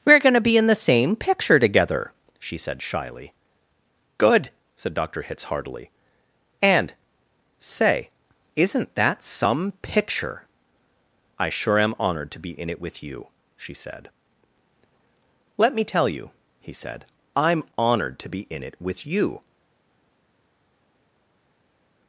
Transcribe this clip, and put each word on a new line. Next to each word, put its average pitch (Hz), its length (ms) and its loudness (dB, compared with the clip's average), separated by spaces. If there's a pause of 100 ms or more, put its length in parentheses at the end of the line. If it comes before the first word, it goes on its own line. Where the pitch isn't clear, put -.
"We're 294 140 8
going 262 140 6
to 240 80 4
be 226 160 4
in 220 100 6
the 220 80 6
same 135 400 4
picture 226 440 2
together," 95 540 2 (260)
she - 180 -10
said 69 240 -8
shyly. 64 520 -8 (840)
"Good!" 120 320 4 (260)
said - 180 -8
Doctor 80 280 -4
Hitz - 240 -12
heartily. 69 460 -8 (720)
"And, 175 340 2 (640)
say, - 500 -2 (460)
isn't 190 400 0
that 123 260 0
some 156 520 -2 (100)
picture?" - 640 -4 (880)
"I 85 120 -2
sure 104 280 0
am 107 220 2
honored 82 320 -2
to - 80 -12
be 85 120 -10
in 82 180 -8
it 85 120 -8
with 85 220 -10
you," 65 240 -12 (280)
she - 180 -16
said. - 360 -14 (1500)
"Let 240 160 2
me 220 100 -2
tell 156 260 0
you," 65 220 -8 (280)
he - 140 -14
said, 57 320 -12 (300)
"I'm 156 280 2 (140)
honored 107 420 0
to - 100 -10
be 95 200 -8
in 71 140 -8
it 67 160 -12
with 90 260 -6
you. 147 380 -4 (2750)